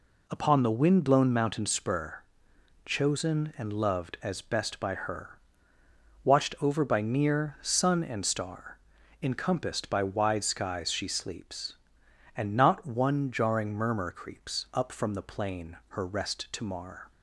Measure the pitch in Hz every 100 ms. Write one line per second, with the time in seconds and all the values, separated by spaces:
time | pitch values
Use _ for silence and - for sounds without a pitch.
0 | _ _ _ - - 143 120 113 160 190
1 | 135 131 131 117 113 - 104 - - 87
2 | 80 - _ _ _ _ _ _ - -
3 | 143 147 160 151 151 - 110 104 107 92
4 | 87 - 104 92 - 110 - - 101 95
5 | - 85 - - _ _ _ _ _ _
6 | - - 131 143 - - 143 147 143 107
7 | 107 131 147 147 151 - - - 185 175
8 | 160 107 92 - 90 90 - - _ _
9 | - - 135 123 - 170 95 - - 101
10 | 98 101 107 107 - - 98 90 85 -
11 | 98 - - 85 - - - - _ _
12 | _ _ - - 104 107 143 185 151 113
13 | 131 143 139 117 113 110 107 104 113 110
14 | 87 - - - - - - - - -
15 | 113 98 - - 101 92 82 85 _ -
16 | 90 101 90 - - - 107 90 90 90
17 | - _